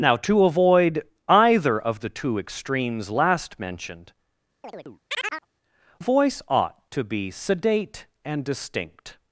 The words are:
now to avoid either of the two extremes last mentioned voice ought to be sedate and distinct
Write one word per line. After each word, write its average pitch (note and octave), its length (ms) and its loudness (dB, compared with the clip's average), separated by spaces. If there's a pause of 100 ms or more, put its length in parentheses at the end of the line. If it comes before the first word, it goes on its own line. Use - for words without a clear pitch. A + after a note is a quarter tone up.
now C3+ 140 6
to G3+ 300 4
avoid F3 580 4 (240)
either F#3+ 500 4
of A2 220 -4
the A2 100 -8
two A2+ 300 -4
extremes A#2 720 -6
last D#3+ 480 -2
mentioned F2+ 540 -12 (1800)
voice C#4 500 0
ought G#2 440 -2
to C#3 120 -4
be G2+ 260 -6
sedate G3+ 760 -4 (180)
and D3 220 -6
distinct - 720 -10 (140)